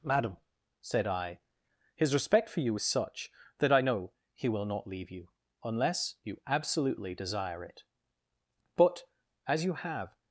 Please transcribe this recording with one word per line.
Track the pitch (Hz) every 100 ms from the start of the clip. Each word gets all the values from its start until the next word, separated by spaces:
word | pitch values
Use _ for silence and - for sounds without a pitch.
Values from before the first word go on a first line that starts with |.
"Madam" | 156 135 113 95 _ _ _ _
(said | - 120
I), | 101 92 87 87 _ _ _ _ _
"his | - 156
respect | 139 - 220 226
for | -
you | 127
is | 107
such | - 131 104 - - - - _
that | 143
I | 135
know | 131 107 90 _ _
he | - 127
will | 107
not | 104 101 98
leave | 95 90
you, | 92 87 _ _ _
unless | 117 113 143 185 - -
you | 107 95 -
absolutely | 147 151 165 135 - 95
desire | 90 95 104 95 87
it. | 87 - _ _ _ _ _ _ _ _ _
But | - 175 - - _ _ _ -
as | 156
you | 180
have | 156 175 143 95 _ _